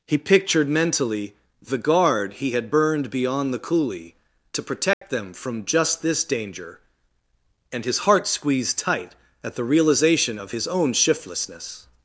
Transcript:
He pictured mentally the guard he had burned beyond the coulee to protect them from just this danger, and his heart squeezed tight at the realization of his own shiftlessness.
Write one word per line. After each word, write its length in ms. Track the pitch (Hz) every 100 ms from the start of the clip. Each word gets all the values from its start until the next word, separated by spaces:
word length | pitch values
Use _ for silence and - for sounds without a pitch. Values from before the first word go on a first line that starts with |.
| -
He 100 | 147
pictured 520 | - 196 190 160 143
mentally 680 | 151 165 156 123 107 101 _ _ _
the 160 | - 131
guard 580 | 143 170 170 113 98
he 160 | - 135
had 200 | 120 110
burned 400 | 151 156 151 127
beyond 440 | 131 127 139 139
the 60 | 123
coulee 560 | - 170 139 92 82 _ _ _ _
to 100 | -
protect 460 | - 131 185 196 -
them 240 | 123 98
from 320 | 90 131 113
just 360 | 98 160 160 -
this 220 | 160 156
danger, 560 | - 120 104 90 85 - _ _ _ _ _ _ _ _ _
and 140 | 123
his 140 | 123 -
heart 260 | 196 196
squeezed 540 | - - 147 135 110 -
tight 360 | - 160 90 - _ _
at 120 | 127
the 80 | -
realization 760 | 120 156 156 127 156 160 - 104
of 160 | 101
his 160 | 117 -
own 260 | 180 147
shiftlessness. 960 | 113 - 151 95 87 - 85 - - - _